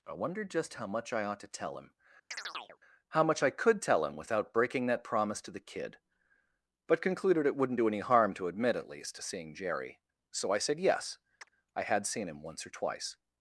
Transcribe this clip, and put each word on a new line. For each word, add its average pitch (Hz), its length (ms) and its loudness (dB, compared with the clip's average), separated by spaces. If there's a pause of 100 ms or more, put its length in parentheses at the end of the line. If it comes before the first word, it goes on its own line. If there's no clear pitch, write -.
"I - 80 -10
wondered 170 360 -6
just 160 260 -4
how 113 120 -8
much 110 260 -4
I 110 100 2
ought 104 180 -4
to - 60 -16
tell 76 300 -8
him: 67 160 -16 (1160)
how 160 160 4
much 156 180 2
I 139 80 4
could 226 320 2
tell 90 220 4
him 73 100 -6
without 101 380 -2
breaking 123 340 2
that 120 160 0
promise 107 380 0
to - 100 -14
the 95 80 -12
kid: - 400 -10 (880)
but 160 140 4
concluded 180 440 4
it 135 120 4
would 131 160 2
n't 117 60 0
do 113 120 4
any 107 120 0
harm 110 340 6
to 92 140 -4
admit 104 280 0
at 78 140 -6
least 73 240 -12
to - 80 -14
seeing 80 320 -8
Jerry: 76 480 -6 (280)
so - 200 -2
I 101 80 4
said 151 200 0
yes, - 380 2 (600)
I 98 60 -2
had 101 240 0
seen 98 240 -4
him 73 120 -12
once 80 240 -12
or - 40 -16
twice. - 480 -6 (220)